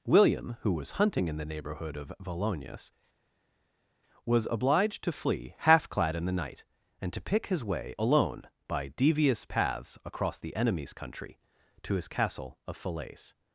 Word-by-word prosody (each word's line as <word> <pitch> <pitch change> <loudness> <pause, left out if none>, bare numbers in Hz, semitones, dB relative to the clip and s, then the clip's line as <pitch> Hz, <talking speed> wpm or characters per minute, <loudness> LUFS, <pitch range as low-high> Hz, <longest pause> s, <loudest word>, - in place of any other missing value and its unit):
William, 170 - +6
who 100 - +2
was 75 -4 -2
hunting 205 - +3
in 75 -1 -4
the 75 - -4
neighborhood 75 0 -7
of 75 0 -8
Valognes, 90 -4 -4 1.4
was 120 -1 +3
obliged 145 - +2
to 175 - 0
flee 60 - -3
half 160 0 +7
clad 80 -1 +1
in 85 +1 -3
the 90 - 0
night 85 -7 -4 0.4
and 90 -1 -3
to - - -5
pick 215 +3 0
his 180 - 0
way 90 -10 -4
alone - - +3 0.2
by 70 -2 -3
devious 140 - +3
paths 60 0 -1
across - - -3
the - - -9
enemy's 105 - 0
country - - -9 0.5
to - - -1
his - - 0
castle 65 -1 -1
of - - -7
Falaise. 80 -6 -8
90 Hz, 160 wpm, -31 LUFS, -, 1.4 s, half